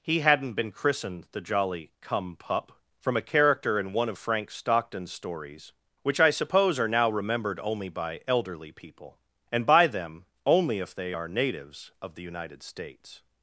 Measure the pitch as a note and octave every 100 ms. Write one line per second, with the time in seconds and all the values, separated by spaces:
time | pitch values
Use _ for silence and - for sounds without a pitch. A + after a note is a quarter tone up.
0 | - D#3+ D3 C#3+ C3+ A2 A2+ - D3 C3
1 | G#2 F2+ - G#2+ F#2 G2+ G2 F2 D2+ _
2 | - A2 F2+ E2 - F#2+ - - _ _
3 | - A#2+ - D3+ D3 C#3 A#2+ G#2+ F#2+ G#2
4 | A#2 G2 - A2 G#2 - - A#2 - G2+
5 | F2 - F#2 E2 D2 D2+ - _ _ _
6 | C#3 C#3 D#3+ D3 D3 F#3+ F#3+ C3+ A2 A#2
7 | A#2 G#2+ G2+ A#2 G#2+ F2 G#2+ A2 F#2+ E2+
8 | E2 D#2+ - B2 F#2+ E2 D#2 - E2 _
9 | D2 _ _ _ _ A#2+ A#2 D#3+ E3+ G#2
10 | E2 E2 - _ - F3 E3 G#2 F2+ -
11 | F2+ E2+ E2+ G2+ C3+ E2 C#2+ D2+ - _
12 | F#2 E2 F2 F2 E2 C#2+ - - D#2+ B1
13 | - - _ _